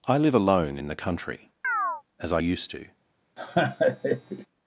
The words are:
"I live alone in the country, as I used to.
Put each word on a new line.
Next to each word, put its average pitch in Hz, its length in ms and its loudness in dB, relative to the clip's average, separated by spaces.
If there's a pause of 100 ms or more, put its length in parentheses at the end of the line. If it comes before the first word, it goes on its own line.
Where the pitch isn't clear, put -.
"I 127 100 4
live 151 180 4
alone 92 440 4
in 69 140 -6
the 76 60 -4
country, - 540 -6 (680)
as - 120 -6
I 82 100 2
used 85 320 -2
to. 69 180 -14 (1800)